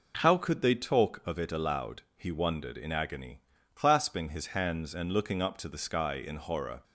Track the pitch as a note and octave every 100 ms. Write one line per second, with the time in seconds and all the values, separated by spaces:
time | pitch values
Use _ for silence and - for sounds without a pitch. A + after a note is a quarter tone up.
0 | _ - D#3+ F3+ F3 E3 B2 B2 - C3
1 | G#2 - - E2 E2 D#2+ D#2 C#2 A#1 -
2 | _ _ F2+ D#2 E2+ D#2+ B1+ A#1+ D2 D#2
3 | D2+ C#2+ B1+ B1+ _ _ _ - C#3+ D3+
4 | - F#2 D#2 D#2 - G2 F2+ E2 D#2 F2
5 | F2 G2+ G#2 F#2+ F#2 - D#2+ D2+ - E2+
6 | D#2 C2+ - D2+ - D#2+ B1 B1 _